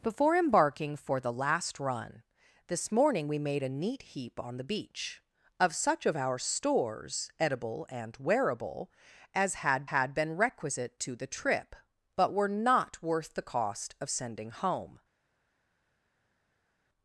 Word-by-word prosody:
Before 285 +9 +4
embarking 155 - +5
for 135 -1 -2
the 120 -1 -2
last 145 +8 0
run, 115 -5 -5 0.4
this 175 +3 -2
morning, 250 - +4
we 150 0 -1
made 145 -1 -1
a 130 - -2
neat 190 - -3
heap 125 -5 -11
on 120 +1 -8
the 130 - -7
beach, 210 +11 -5 0.4
of 180 -2 +5
such 300 +2 +2
of - - +3
our 130 -3 -1
stores, 280 - 0
edible 130 -8 -1
and 115 -3 -10
wearable, 200 - 0 0.5
as 195 0 +2
had 140 -2 +3
had 135 -1 +2
been 155 +2 -1
requisite 145 - 0
to 130 - -4
the 130 - -8
trip, - - -1 0.4
but 185 0 +3
were 205 0 +3
not 220 +4 +3
worth 165 -1 -2
the - - -4
cost 115 -5 -3
of - - -4
sending 115 -2 -4
home. - - -3
145 Hz, 145 wpm, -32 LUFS, 130-190 Hz, 0.5 s, embarking